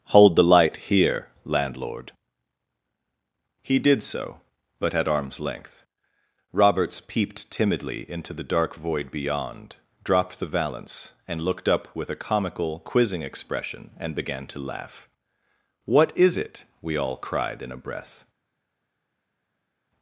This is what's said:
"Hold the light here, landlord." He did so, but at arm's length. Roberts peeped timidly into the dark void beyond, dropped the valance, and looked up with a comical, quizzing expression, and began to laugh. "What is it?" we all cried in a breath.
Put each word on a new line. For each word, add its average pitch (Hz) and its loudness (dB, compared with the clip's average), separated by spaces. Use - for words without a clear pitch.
"Hold 104 8
the 90 6
light 85 6
here, 78 0
landlord." 64 -6
He 135 0
did 135 4
so, 52 -8
but 82 -2
at 82 2
arm's 71 -2
length. 69 -10
Roberts 95 2
peeped - -4
timidly 69 -2
into 82 -10
the 76 -8
dark 82 0
void 78 -4
beyond, 69 -6
dropped 92 0
the 90 -6
valance, 76 -6
and 82 -6
looked 90 -2
up - 0
with 78 -6
a 78 -6
comical, 87 -4
quizzing 98 0
expression, - -10
and 82 -8
began 71 -6
to - -12
laugh. 64 -12
"What 151 4
is 175 4
it?" - -8
we 78 -4
all 65 -2
cried 58 -4
in 64 -10
a 64 -12
breath. - -12